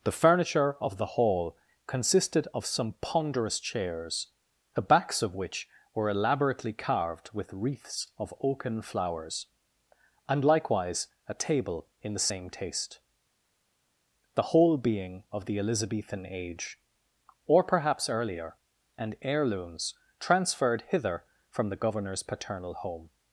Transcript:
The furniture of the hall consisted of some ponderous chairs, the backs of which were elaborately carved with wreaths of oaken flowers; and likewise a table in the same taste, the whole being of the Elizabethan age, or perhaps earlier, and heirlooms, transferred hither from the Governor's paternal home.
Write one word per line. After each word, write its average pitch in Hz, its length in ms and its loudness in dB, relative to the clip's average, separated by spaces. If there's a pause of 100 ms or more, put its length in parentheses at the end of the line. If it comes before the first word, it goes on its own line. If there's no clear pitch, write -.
The 107 80 2
furniture 160 680 4
of 98 160 -2
the 101 200 -2
hall 92 380 2 (300)
consisted 151 680 2
of 117 100 -4
some 113 360 -2
ponderous 131 580 -2
chairs, 82 720 -4 (420)
the - 80 0
backs - 400 4
of 92 140 -2
which 92 340 -6 (240)
were 107 160 0
elaborately 123 640 0
carved 85 600 -2
with 101 200 -6
wreaths 113 640 -6
of - 240 -6
oaken 131 400 -2
flowers; 85 640 -4 (840)
and 139 160 0
likewise 113 680 2 (180)
a - 80 -8
table 101 520 -2 (140)
in 104 120 -6
the 101 140 0
same 92 240 -4
taste, - 520 -8 (1300)
the - 160 0
whole 165 280 8
being 95 540 -2
of 101 140 -4
the 101 140 -2
Elizabethan 104 680 -2
age, 90 560 -8 (640)
or 165 160 8
perhaps 151 480 0
earlier, 95 480 -4 (400)
and 110 240 -6
heirlooms, 107 720 -2 (240)
transferred 139 720 2
hither 107 360 0 (280)
from 107 180 0
the 95 80 -4
Governor's 101 460 -2
paternal 90 500 -8
home. 82 380 -10 (200)